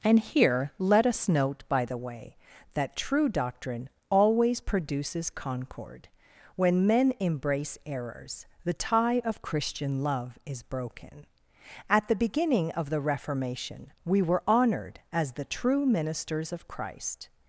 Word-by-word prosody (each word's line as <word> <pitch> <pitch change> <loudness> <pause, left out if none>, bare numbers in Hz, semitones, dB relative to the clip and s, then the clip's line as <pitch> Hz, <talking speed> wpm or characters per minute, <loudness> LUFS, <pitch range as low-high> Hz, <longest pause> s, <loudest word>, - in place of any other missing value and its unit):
And 225 +1 +7
here 145 - +3
let 210 +4 +5
us 240 -4 +1
note, 140 -4 +1
by 130 -3 +2
the 125 +1 -6
way, 120 -1 -11 0.4
that 140 -3 -2
true 285 +1 +1
doctrine 125 - -4 0.2
always 225 +5 +5
produces 160 -3 -3
concord. 125 - -9 0.5
When 185 +1 +4
men 255 +4 +5
embrace 145 -5 -1
errors, 125 -5 -8 0.2
the 175 - -1
tie 235 +6 +2
of 225 -2 -4
Christian 140 -2 -3
love 125 -4 -3
is 135 -5 -8
broken. 125 -4 -9 0.6
At 210 0 +5
the 230 - +3
beginning 230 - +1
of 160 -4 -4
the 155 -1 0
Reformation 135 -2 -4
we 195 +3 +3
were 180 0 +1
honored 230 -1 +3
as 160 -6 -1
the 140 +1 -7
true 275 +3 0
ministers 160 -5 -1
of 175 - -9
Christ. - - -7
160 Hz, 135 wpm, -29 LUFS, 135-215 Hz, 0.6 s, And